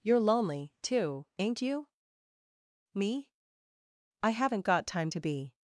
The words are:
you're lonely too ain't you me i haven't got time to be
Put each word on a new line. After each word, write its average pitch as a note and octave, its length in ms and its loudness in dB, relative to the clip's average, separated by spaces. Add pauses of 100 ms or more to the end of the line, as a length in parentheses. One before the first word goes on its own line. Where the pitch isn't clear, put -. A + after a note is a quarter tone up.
you're A#3 160 4
lonely G#3+ 640 2
too D3+ 440 -2 (120)
ain't A3+ 240 -2
you C#4 260 -4 (1040)
me A3 380 -4 (920)
i A3 80 2
haven't A3+ 320 0
got F3+ 240 2
time D#3+ 240 -2
to E3 100 -6
be C#3+ 340 -4 (180)